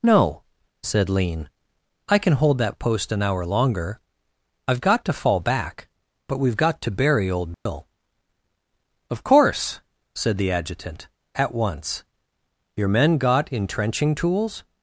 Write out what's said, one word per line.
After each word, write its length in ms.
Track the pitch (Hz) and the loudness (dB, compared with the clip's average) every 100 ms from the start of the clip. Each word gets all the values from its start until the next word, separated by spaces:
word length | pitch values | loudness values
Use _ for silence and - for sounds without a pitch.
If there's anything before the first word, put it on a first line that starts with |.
"No," 380 | 233 208 85 - _ _ _ _ | 6 6 4 -2 _ _ _ _
said 280 | - 107 95 | -2 0 2
Lean. 400 | 95 90 80 80 _ _ _ _ _ - | 0 0 -4 -10 _ _ _ _ _ 0
"I 80 | 202 | 2
can 160 | 196 | 4
hold 240 | 135 151 131 | 4 2 2
that 220 | 110 - | -2 -2
post 320 | 117 110 - | -2 -2 -2
an 100 | 104 | -2
hour 240 | 101 95 | -2 -2
longer. 540 | 87 101 131 92 85 110 _ _ _ _ _ _ - | -2 0 0 0 -6 -8 _ _ _ _ _ _ -6
I've 140 | 127 | -2
got 240 | 185 233 | 0 0
to 80 | - | -2
fall 260 | 147 127 95 | -2 0 0
back, 500 | 101 127 - - - _ _ _ - | -2 -4 -6 -12 -20 _ _ _ -10
but 120 | 135 | -2
we've 180 | 131 110 | -2 0
got 240 | 156 156 | -2 -2
to 100 | - | -6
bury 380 | 95 143 131 95 | -2 0 0 0
old 240 | 90 85 | -2 -6
Bill." 360 | 85 107 80 - _ _ _ _ _ _ _ _ _ _ _ _ | -8 -10 -10 -14 _ _ _ _ _ _ _ _ _ _ _ _
"Of 120 | 120 | -10
course," 580 | - 285 247 - - - _ _ _ | 6 6 6 0 -8 -10 _ _ _
said 220 | - 117 98 | -4 -2 0
the 120 | 95 | 0
adjutant, 580 | 87 80 90 90 78 - _ _ | 0 -4 -10 -10 -14 -18 _ _
at 180 | - 139 | -4 -2
once. 520 | 117 107 76 - - _ _ _ _ _ _ _ - | 0 -2 -4 -10 -10 _ _ _ _ _ _ _ -2
"Your 120 | 98 | 2
men 300 | 107 151 160 | 4 4 2
got 340 | 127 131 151 | 2 2 0
intrenching 600 | 120 98 - 107 - 147 | -4 -4 -2 -2 0 0
tools?" 480 | 147 170 185 220 - - _ | 0 0 -2 -4 -8 -20 _